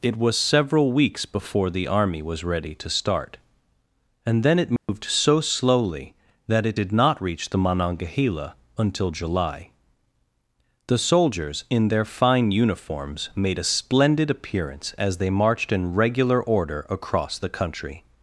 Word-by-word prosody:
It 120 -3 -1
was 115 -1 +2
several 150 +3 +4
weeks 145 +3 +1
before 100 -1 -2
the 90 0 -4
army 95 -6 0
was 80 0 -7
ready 85 -3 -4
to - - -11
start: - - -1 0.9
and 115 0 +2
then 155 +6 +5
it 175 -7 0
moved 105 -4 -3
so 150 +2 +4
slowly 125 - 0 0.3
that 110 0 +2
it 110 -2 -1
did 105 -1 -3
not 135 +5 +4
reach 90 -3 -5
the 95 - -1
Monongahela 90 - -1 0.2
until 95 -3 -1
July. 80 -1 -4 1.2
The 125 - +2
soldiers 110 - +1
in 115 -4 +2
their 110 0 +1
fine 125 -2 +3
uniforms 80 -9 -2
made 95 -2 -1
a 90 - +1
splendid 145 +3 +3
appearance 80 - -5
as 95 -3 -2
they 95 +1 -2
marched 110 +3 +1
in 90 -3 -1
regular 125 +3 +3
order 85 -11 -2
across - - -3
the - - -6
country. - - -7
105 Hz, 150 wpm, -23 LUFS, 90-125 Hz, 1.2 s, then